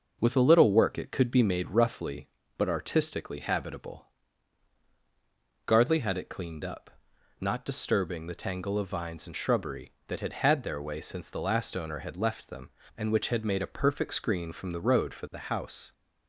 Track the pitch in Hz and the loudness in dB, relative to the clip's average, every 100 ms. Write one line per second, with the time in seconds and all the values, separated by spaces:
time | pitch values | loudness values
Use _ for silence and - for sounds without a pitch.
0 | _ _ 117 131 127 170 120 101 95 - | _ _ 2 4 8 8 8 8 4 0
1 | - - 123 131 107 90 82 98 117 - | -4 0 4 4 4 2 2 4 2 0
2 | 78 71 - _ _ - 92 82 - 160 | -6 -6 -10 _ _ -2 0 0 0 0
3 | - - - 73 - 87 73 71 - 50 | 0 -4 -8 -8 -2 -2 -2 -10 -12 -14
4 | _ _ _ _ _ _ _ _ _ _ | _ _ _ _ _ _ _ _ _ _
5 | _ _ _ _ _ _ - 113 120 160 | _ _ _ _ _ _ 4 4 6 2
6 | 110 92 - - 85 80 85 - - - | 0 -2 -4 -8 -6 -6 -8 -10 -14 -20
7 | _ _ _ _ 98 123 - 127 - 104 | _ _ _ _ -4 -4 -4 -4 2 2
8 | 87 82 82 85 98 92 101 101 95 90 | 2 -4 -6 -6 -4 -4 -2 -2 -2 -4
9 | 85 82 - 80 - 117 80 67 65 _ | -6 -8 -10 -6 0 0 0 -8 -12 _
10 | - 90 95 - 139 147 98 73 73 76 | -8 -4 -4 0 2 2 -2 -4 -4 -6
11 | - 90 - 85 87 113 - 92 80 76 | -4 -6 -6 -4 0 0 0 -4 -4 -6
12 | 87 82 110 - - 67 65 _ - - | -8 -2 -4 -4 -12 -14 -14 _ -20 -6
13 | 107 107 - 117 107 98 90 - 139 - | 0 0 0 -2 0 -2 -2 0 0 0
14 | - - - 92 82 - 92 85 90 123 | -4 -2 0 -2 -2 -6 -6 -2 2 2
15 | 76 - 85 80 - 110 - - - _ | 0 -6 -10 -10 -6 -6 -4 -8 -8 _
16 | _ _ | _ _